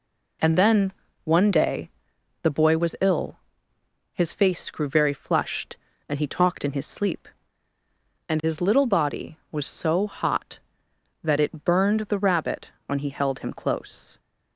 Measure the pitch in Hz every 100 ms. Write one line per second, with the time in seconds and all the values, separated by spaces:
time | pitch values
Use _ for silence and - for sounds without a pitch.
0 | _ _ _ _ 160 165 208 214 196 _
1 | _ _ - 165 208 165 135 139 170 _
2 | _ _ _ _ 160 147 156 160 165 -
3 | 196 156 135 - _ _ _ _ _ _
4 | _ - 170 - 190 175 - - 147 156
5 | 147 143 - 156 - - - - _ _
6 | - 139 147 - 180 - 139 135 - -
7 | 202 - - _ _ _ _ _ _ _
8 | _ _ - 160 160 160 180 247 262 185
9 | 147 - - 160 _ 151 - - 160 170
10 | 208 - 151 - - - _ _ _ _
11 | _ _ 156 147 151 151 - 175 196 214
12 | 214 202 196 175 127 - - _ - 139
13 | 143 - 139 135 123 - 147 123 - -
14 | - - _ _ _